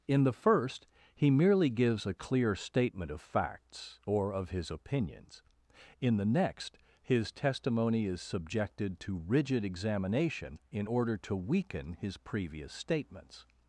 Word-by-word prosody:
In 140 Hz, -1 st, +5 dB
the 130 Hz, -2 st, +4 dB
first 205 Hz, -, +3 dB, 0.3 s
he 145 Hz, -, +4 dB
merely 170 Hz, +4 st, +7 dB
gives 115 Hz, -3 st, +2 dB
a 100 Hz, -, -2 dB
clear 120 Hz, -4 st, +1 dB
statement 95 Hz, -, -1 dB
of 75 Hz, -, -9 dB
facts -, -, -5 dB
or 100 Hz, -1 st, +1 dB
of 95 Hz, -2 st, -4 dB
his 90 Hz, -4 st, -5 dB
opinions. 85 Hz, -, -5 dB, 0.6 s
In 120 Hz, -4 st, +3 dB
the 100 Hz, -, -1 dB
next 110 Hz, -, 0 dB, 0.2 s
his 115 Hz, -5 st, +2 dB
testimony 115 Hz, -5 st, +1 dB
is 90 Hz, -3 st, -4 dB
subjected 100 Hz, +1 st, -4 dB
to 100 Hz, -, -5 dB
rigid 125 Hz, -, +1 dB
examination 100 Hz, -, -2 dB
in 105 Hz, -1 st, -4 dB
order 115 Hz, -1 st, 0 dB
to 100 Hz, -, -5 dB
weaken 95 Hz, -, -2 dB
his 100 Hz, -3 st, -6 dB
previous 80 Hz, -, -7 dB
statements. -, -, -5 dB
110 Hz, 140 wpm, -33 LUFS, 95-130 Hz, 0.6 s, merely